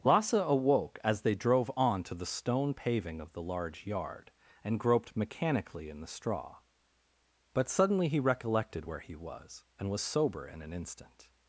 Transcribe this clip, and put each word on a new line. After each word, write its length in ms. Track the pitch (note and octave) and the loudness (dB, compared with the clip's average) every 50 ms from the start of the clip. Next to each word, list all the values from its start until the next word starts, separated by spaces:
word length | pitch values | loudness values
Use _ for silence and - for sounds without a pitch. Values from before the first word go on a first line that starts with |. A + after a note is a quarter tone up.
| - | 6
Lasse 300 | B2+ D#3 G#3 A3 - A#3+ | 6 6 6 6 4 2
awoke 640 | G#3 F3+ D3+ C#3+ C3+ C3 C3+ C#3+ A2+ E2 - _ - - | 2 4 4 2 4 6 4 4 4 2 -2 _ -2 0
as 180 | A2 A2 G2 | 0 0 2
they 140 | - A2+ G#2 | 2 0 0
drove 340 | F#2+ - A#2+ B2+ C3 A#2+ C3 - | 2 4 4 4 4 4 0 0
on 260 | C3 C3 B2 G#2 F#2 F2 | 2 2 2 2 0 -2
to 120 | - F#2 | -6 -8
the 100 | E2+ F2+ | -8 -6
stone 480 | - - - _ - A#2+ C3 C#3 C#3+ C3+ | -8 -8 -4 _ 0 0 0 0 -2 -4
paving 480 | - - A#2+ A#2+ A2+ F#2 E2+ D#2+ D#2+ | -2 -2 0 0 0 -2 -4 -8 -8
of 120 | D#2 D#2+ _ | -10 -8 _
the 80 | E2+ | -8
large 440 | E2 F2 F2+ F2+ F2 E2 D#2 - - | -6 -4 -2 -2 -4 -4 -6 -8 -8
yard, 460 | G2 G#2 - - - - - - - _ _ _ - - _ _ | -4 -4 -4 -4 -6 -10 -14 -18 -20 _ _ _ -20 -20 _ _
and 160 | G#2 A2+ G#2 | -4 -4 0
groped 360 | - A#2+ A#2+ A#2 A#2 - - | 4 4 4 4 2 -2 -2
mechanically 720 | G#2+ G#2+ - - - E3 E3 D3 G#2+ - - - E2 D#2 D2+ | -2 -2 -2 -2 -4 -2 0 0 0 -2 -6 -12 -12 -10 -10
in 120 | D2+ D2 | -12 -12
the 60 | D#2+ | -12
straw. 500 | - - - - A#2 G#2 C#2+ - - - - _ _ _ _ _ _ _ _ _ _ _ _ _ _ _ _ _ _ _ | -12 -14 -8 -4 -4 -4 -4 -6 -12 -16 -20 _ _ _ _ _ _ _ _ _ _ _ _ _ _ _ _ _ _ _
But 160 | B2+ C3 - | -2 -2 0
suddenly 380 | - - F#3+ G3 G3+ F#3 F3+ | 2 2 4 4 4 2 2
he 120 | D3+ D3+ D3+ | 2 2 2
recollected 680 | B2+ C3 B2+ - - A2+ A2 A2 G#2+ _ - D#2+ D2 | 2 2 0 0 0 0 0 0 0 _ -8 -10 -8
where 160 | E2 D#2+ D2+ | -8 -10 -10
he 160 | - - E2 | -10 -12 -14
was, 500 | D2+ E2 E2+ - - - - - - _ _ _ | -12 -10 -12 -12 -12 -14 -18 -20 -20 _ _ _
and 120 | - G2+ G2 | -6 -4 -4
was 120 | G2+ G#2 | -2 -2
sober 460 | - - - D3+ D#3 B2+ - D2+ C#2+ | -4 -2 2 2 2 2 0 -4 -12
in 140 | C#2 E2+ E2 | -12 -12 -12
an 100 | D#2 D#2 | -10 -8
instant. 600 | E2+ F2 E2 - - - - - _ _ - _ _ _ _ | -8 -8 -8 -8 -12 -16 -18 -20 _ _ -20 _ _ _ _